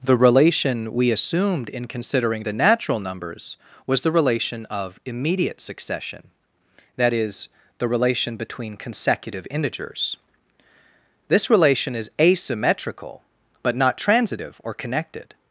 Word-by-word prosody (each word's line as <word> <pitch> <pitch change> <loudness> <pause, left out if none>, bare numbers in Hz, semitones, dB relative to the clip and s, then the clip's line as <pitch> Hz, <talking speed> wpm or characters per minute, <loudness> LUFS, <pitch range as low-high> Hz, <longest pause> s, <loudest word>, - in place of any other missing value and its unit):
The 130 -1 +5
relation 125 -2 +4
we 125 0 +3
assumed 170 - 0
in 125 -2 -8
considering 120 -2 -2
the 105 -2 -4
natural 210 - +3
numbers 95 -3 -7 0.3
was 130 -1 +2
the 160 +3 0
relation 120 -7 +1
of 95 -3 -7
immediate 150 +9 -2
succession, - - -6 0.7
that 120 -1 +3
is, 110 -3 -3 0.3
the 120 - 0
relation 120 -1 +1
between 110 -2 -9
consecutive 115 -4 -2
integers. 145 -2 -3 1.1
This 205 - +3
relation 145 - +4
is 110 -2 -5
asymmetrical, 175 - +1 0.4
but 120 - +1
not 130 0 +2
transitive 230 +2 0
or - - -6
connected. - - -6
125 Hz, 120 wpm, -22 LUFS, 115-145 Hz, 1.1 s, The